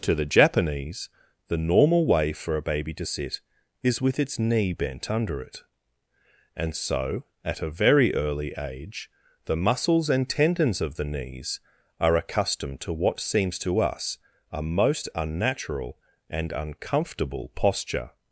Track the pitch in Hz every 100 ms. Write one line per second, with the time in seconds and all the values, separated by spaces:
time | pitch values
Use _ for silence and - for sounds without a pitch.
0 | - 78 76 107 143 - 82 71 71 -
1 | - _ _ _ _ 82 82 90 151 170
2 | 151 82 78 78 - 78 78 76 76 78
3 | 85 - 69 - _ _ _ _ 127 120
4 | 127 135 139 - 113 117 98 87 71 65
5 | - 110 107 71 64 - _ _ _ _
6 | _ _ _ _ _ - 82 80 - 67
7 | 67 101 - _ 82 73 80 80 110 147
8 | 127 - 73 73 73 - 69 65 90 -
9 | - _ _ _ - 82 95 127 - 165
10 | 151 131 131 - 156 175 147 95 78 71
11 | 73 73 65 65 - - _ _ _ _
12 | 82 82 - 107 95 - 69 69 - 80
13 | 92 - - 107 95 - 90 95 87 -
14 | - - _ _ _ 76 78 87 127 156
15 | - 87 78 80 117 139 - 71 62 -
16 | _ _ _ 80 80 65 78 76 - 143
17 | 170 - 71 69 64 - 101 - - 69
18 | 60 _ _